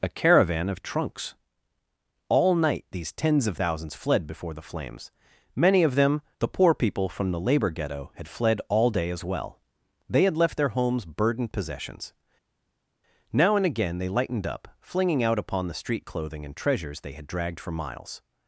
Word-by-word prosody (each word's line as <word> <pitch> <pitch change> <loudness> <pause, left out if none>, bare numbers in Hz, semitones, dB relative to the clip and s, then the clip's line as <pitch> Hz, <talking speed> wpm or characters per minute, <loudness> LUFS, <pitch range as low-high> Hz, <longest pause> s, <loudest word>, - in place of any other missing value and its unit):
A - - +1
Caravan 85 +1 +5
of 100 -2 -4
Trunks - - -4 0.9
All 185 0 +5
night 160 -3 +1
these 85 -4 -6
tens 150 -4 +2
of 105 -5 -3
thousands 80 -4 -2
fled - - +1
before 85 -2 -8
the 75 - -12
flames. 75 -7 -10 0.5
Many 185 0 +6
of 145 -6 +2
them, 140 +2 +4 0.2
the - - +1
poor 180 -3 +5
people 100 -8 -1
from 95 +2 -3
the 85 - -3
labor 125 +5 +2
ghetto, 70 -4 -7
had - - -12
fled 110 -2 +1
all 110 +4 +4
day 95 -5 -1
as 90 -1 -6
well. - - -5 0.5
They - - +4
had 190 -5 +3
left 170 0 +3
their 145 -2 +2
homes 125 -1 0
burdened 110 - -1
possessions. 85 -9 -7 1.2
Now 170 - +5
and 195 -2 +3
again 110 - -1
they 90 0 -3
lightened 120 +1 -1
up, - - -8
flinging 180 -7 0
out 115 -1 +2
upon 95 -3 -2
the 85 - -6
street - - -4
clothing 75 -1 -7
and 70 - -13
treasures 75 -1 -2
they 70 - -9
had 75 +1 -14
dragged 85 -1 -4
for 90 - -8
miles. 80 -5 -8
100 Hz, 180 wpm, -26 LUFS, 80-140 Hz, 1.2 s, Many